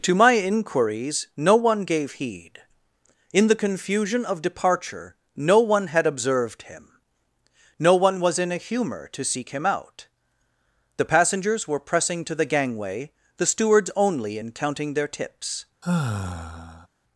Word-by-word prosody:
To 180 - +3
my 235 +5 +8
inquiries 185 - -1
no 180 +9 +6
one 225 -3 +3
gave 160 -6 -2
heed. 95 - -10 0.8
In 195 +4 +6
the 220 0 +3
confusion 205 +4 -1
of 195 -5 -4
departure 180 +1 -2 0.2
no 180 +10 +5
one 210 -4 +2
had 165 0 +2
observed 125 -6 -2
him; - - -20 0.8
no 170 +4 +6
one 190 0 +3
was 180 -1 +1
in 180 0 -1
a 175 - -2
humor 235 +7 -6
to 135 - -8
seek 125 -2 -2
him - - -7
out; - - -3 0.9
the - - 0
passengers 190 +5 +2
were 145 -1 -2
pressing 170 +1 -1
to 165 - -6
the 160 -1 -1
gangway, 130 -2 -3 0.3
the 175 - -1
stewards 215 +1 +4
only 140 - -1
in 115 +2 -10
counting 145 +2 -5
their 145 0 -1
tips. - - -8
175 Hz, 145 wpm, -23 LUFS, 145-200 Hz, 0.9 s, my